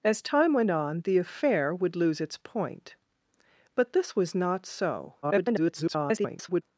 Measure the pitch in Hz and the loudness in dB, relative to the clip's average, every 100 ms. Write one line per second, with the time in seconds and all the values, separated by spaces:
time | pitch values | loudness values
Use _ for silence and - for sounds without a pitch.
0 | 214 214 - 294 330 277 220 160 147 165 | 0 0 0 2 4 4 2 2 0 -2
1 | 180 185 175 - 294 185 139 180 180 175 | 2 2 0 -2 2 2 0 0 -2 2
2 | 170 151 156 - - 233 151 - - - | 0 0 -6 -8 -8 -4 -4 -6 -18 -20
3 | _ _ _ _ _ _ _ - 247 370 | _ _ _ _ _ _ _ -2 2 0
4 | 359 - 175 185 180 185 - - 180 104 | 0 0 0 0 0 -2 -4 -4 -2 -2
5 | 67 _ 147 196 190 214 165 - 160 156 | -8 _ 0 0 2 0 0 0 -4 -2
6 | 143 - 202 - - 175 - | -2 -2 -4 -6 -4 -4 -2